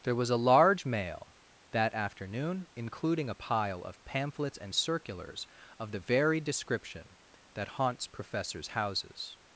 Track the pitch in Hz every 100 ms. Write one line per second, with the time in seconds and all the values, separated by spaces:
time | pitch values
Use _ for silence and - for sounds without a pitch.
0 | 127 120 120 120 123 131 175 196 131 113
1 | 90 78 - - - - - 113 110 110
2 | 104 - 95 113 156 190 180 - 117 -
3 | 160 165 131 98 - 113 104 90 90 -
4 | - 135 143 - 143 - 98 - - 165
5 | - 90 82 - - - - - 110 104
6 | 87 123 151 160 151 - - 117 - 80
7 | - - - - - - 101 - 127 123
8 | - - - 107 - 87 - 117 104 95
9 | - - - - -